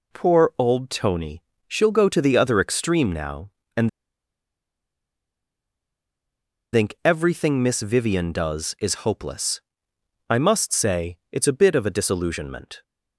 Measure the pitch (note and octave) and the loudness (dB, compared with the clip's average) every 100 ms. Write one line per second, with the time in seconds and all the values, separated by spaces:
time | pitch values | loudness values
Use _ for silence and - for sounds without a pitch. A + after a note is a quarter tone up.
0 | _ - F#3 E3+ E3 - A#2+ B2+ C3 - | _ -4 2 4 4 2 0 0 -2 -2
1 | G#2+ F2 D#2 D#2 _ _ _ - A3 G#3+ | -2 -2 -6 -12 _ _ _ 0 2 4
2 | G3 F3+ C#3+ A#2+ B2+ G#2 F2+ - - E3+ | 2 2 4 4 4 2 2 -4 -2 0
3 | A#2 D#2+ D2 C#2+ F#2 _ _ - A#2 _ | 0 -2 -6 -10 -14 _ _ -2 -2 _
4 | _ _ _ _ _ _ _ _ _ _ | _ _ _ _ _ _ _ _ _ _
5 | _ _ _ _ _ _ _ _ _ _ | _ _ _ _ _ _ _ _ _ _
6 | _ _ _ _ _ _ _ A#2 G#2 - | _ _ _ _ _ _ _ 0 0 -2
7 | D#3+ E3 F3 E3+ D#3+ C#3 B2 B2 G#2 B2 | -2 0 0 0 -2 0 0 -2 -2 0
8 | A2+ F#2 E2+ E2 D#2+ D#2 D#2 - G2 - | 0 -2 -2 -4 -4 -4 -8 -6 -6 -4
9 | - - D2 C2+ - - _ _ _ _ | -4 -4 -8 -8 -6 -8 _ _ _ _
10 | _ _ _ A#2 E3+ A3 - - G#2+ F2+ | _ _ _ 0 2 0 -2 -2 0 0
11 | E2+ F2 _ - - C3+ G3 D3+ G2+ F#2 | -4 -10 _ -2 -2 4 4 4 0 -2
12 | - F#2 F2 E2 D2 B1+ - - _ _ | -2 0 -2 -4 -8 -12 -16 -20 _ _
13 | _ | _